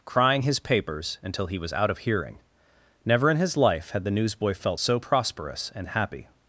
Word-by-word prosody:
crying 130 +2 +4
his 135 -1 +2
papers 80 -3 -1
until 95 +1 -5
he 95 +2 -5
was 85 -1 -7
out - - +2
of - - -3
hearing. - - -3 0.7
Never 120 +6 +5
in 160 - +3
his 175 -2 +1
life 80 - +3
had 105 - -3
the 100 - -2
newsboy 105 -1 0
felt 95 - -3
so 120 0 +3
prosperous 120 -1 -1
and - - -9
happy. - - -3
110 Hz, 195 wpm, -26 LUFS, 95-130 Hz, 0.7 s, Never